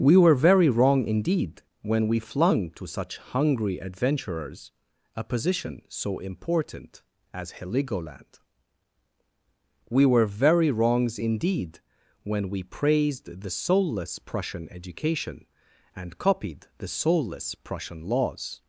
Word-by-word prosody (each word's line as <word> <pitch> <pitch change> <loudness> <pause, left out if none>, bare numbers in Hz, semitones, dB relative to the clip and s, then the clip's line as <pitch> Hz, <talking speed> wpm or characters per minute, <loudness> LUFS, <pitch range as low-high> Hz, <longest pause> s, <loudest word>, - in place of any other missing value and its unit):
We 150 +7 +8
were 170 -3 +9
very 170 +5 +6
wrong 130 0 +4
indeed 110 - -1 0.2
when 110 +1 +1
we 115 +1 +2
flung 110 - +1
to - - -12
such - - -7
hungry 125 -9 0
adventurers 95 - -4 0.4
a 115 - -5
position 120 - -3
so 100 -2 -4
important 155 - -5 0.3
as 90 -1 -7
Heligoland. 95 - -5 1.5
We 135 +3 +6
were 120 -3 +5
very 150 +10 +4
wrongs 120 0 +1
indeed 115 - -2 0.4
when 105 -2 -2
we 95 -1 -5
praised 145 - -1
the 100 - -7
soulless 165 - 0
Prussian 85 -3 -7
education 90 - -5 0.5
and 90 -1 -11
copied 105 - -1
the - - -8
soulless 155 - -1
Prussian 80 -2 -9
laws. 125 +7 -2
115 Hz, 115 wpm, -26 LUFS, 95-150 Hz, 1.5 s, were